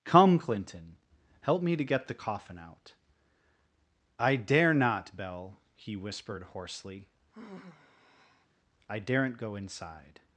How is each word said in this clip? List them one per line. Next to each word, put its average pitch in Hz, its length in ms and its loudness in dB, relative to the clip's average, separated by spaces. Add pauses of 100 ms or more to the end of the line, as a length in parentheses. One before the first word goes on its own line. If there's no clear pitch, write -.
Come, 180 360 8
Clinton, 90 560 -8 (460)
help 175 200 0
me 170 140 0
to 151 80 -4
get 135 240 -2
the 123 80 -8
coffin - 420 -8
out." 82 360 -20 (1200)
"I 131 180 4
dare 147 380 4
not, 117 420 0
Bell," 92 440 -10 (160)
he 107 200 -10
whispered 98 460 -10
hoarsely. 95 640 -14 (1800)
"I 107 120 -6
daren't 127 400 -2
go 107 160 -6
inside." 82 680 -12 (160)